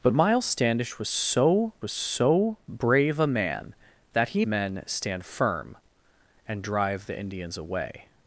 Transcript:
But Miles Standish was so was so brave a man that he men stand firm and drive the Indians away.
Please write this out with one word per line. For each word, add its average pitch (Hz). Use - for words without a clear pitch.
But 123
Miles 208
Standish 117
was 139
so 185
was 104
so 185
brave 139
a 156
man 95
that 117
he 208
men 101
stand 92
firm 82
and 104
drive 101
the -
Indians 95
away. 82